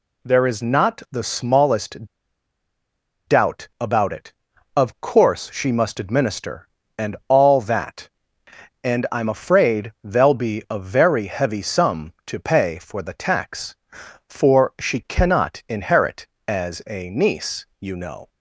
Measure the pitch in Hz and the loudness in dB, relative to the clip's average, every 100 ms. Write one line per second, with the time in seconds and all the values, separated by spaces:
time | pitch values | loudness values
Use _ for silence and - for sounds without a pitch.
0 | _ _ 120 127 127 107 117 139 208 220 | _ _ 2 2 2 -2 0 2 0 -2
1 | - 123 110 - 120 131 143 110 - - | -10 -8 -8 -8 2 4 4 0 -4 -14
2 | 110 _ _ _ _ _ _ _ _ _ | -18 _ _ _ _ _ _ _ _ _
3 | _ _ _ 135 101 - - _ 117 110 | _ _ _ 4 4 -2 -20 _ -2 0
4 | 98 78 - _ _ _ _ - 127 _ | 0 -4 -14 _ _ _ _ 0 0 _
5 | - 233 151 87 - - 139 117 110 - | 2 4 6 2 -8 -6 -2 0 -2 -4
6 | 95 127 123 - - - _ _ _ - | -2 0 0 -4 -10 -12 _ _ _ -8
7 | 107 101 _ 135 143 139 107 110 - - | -8 -8 _ 4 6 4 2 -2 -4 -14
8 | - _ _ _ _ - - _ 127 123 | -20 _ _ _ _ -20 -20 _ -4 -2
9 | 120 120 110 107 - 185 139 110 110 _ | -2 -4 -4 -6 2 4 4 0 -6 _
10 | 107 113 139 127 120 107 - 110 95 123 | -2 4 4 4 -2 -4 -6 -10 -2 2
11 | 170 135 98 - 135 104 - - 165 82 | 2 2 -4 -4 -2 -2 -2 0 0 -2
12 | 78 _ - 104 - 160 92 82 - 104 | -10 _ -12 -10 0 0 0 -6 -10 -10
13 | 87 - - 180 - - - _ _ - | -10 -8 -4 -4 -4 -14 -16 _ _ -20
14 | - - _ - 143 135 131 - - 123 | -20 -20 _ 0 4 4 4 -2 -6 -6
15 | - - 180 175 78 - _ 107 95 165 | -4 0 2 2 0 -6 _ -8 0 2
16 | 87 - - _ - 101 87 85 - 101 | 2 -6 -20 _ -6 -4 -4 -8 -10 -10
17 | 90 107 196 78 - - - _ 98 90 | -8 0 0 0 -8 -12 -16 _ -10 -8
18 | 87 67 - _ | -10 -12 -18 _